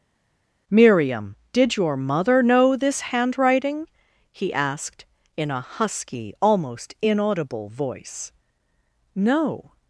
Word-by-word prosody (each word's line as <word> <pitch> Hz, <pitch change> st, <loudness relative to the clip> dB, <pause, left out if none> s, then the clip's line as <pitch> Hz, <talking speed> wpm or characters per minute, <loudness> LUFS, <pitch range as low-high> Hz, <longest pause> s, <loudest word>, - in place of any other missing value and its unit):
"Miriam, 150 Hz, -, +5 dB, 0.2 s
did 250 Hz, -1 st, +3 dB
your 165 Hz, -8 st, -1 dB
mother 170 Hz, -, +2 dB
know 255 Hz, +2 st, +5 dB
this 275 Hz, +2 st, -1 dB
handwriting?" 260 Hz, +4 st, 0 dB, 0.5 s
he 190 Hz, -, -5 dB
asked, 140 Hz, +2 st, -5 dB, 0.3 s
in 155 Hz, -2 st, -4 dB
a 130 Hz, -3 st, -4 dB
husky, 125 Hz, -, -6 dB
almost 175 Hz, -, 0 dB
inaudible 205 Hz, -, -2 dB
voice. 125 Hz, +3 st, -9 dB, 0.8 s
"No!" 250 Hz, +11 st, -1 dB
200 Hz, 95 wpm, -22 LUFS, -, 0.8 s, Miriam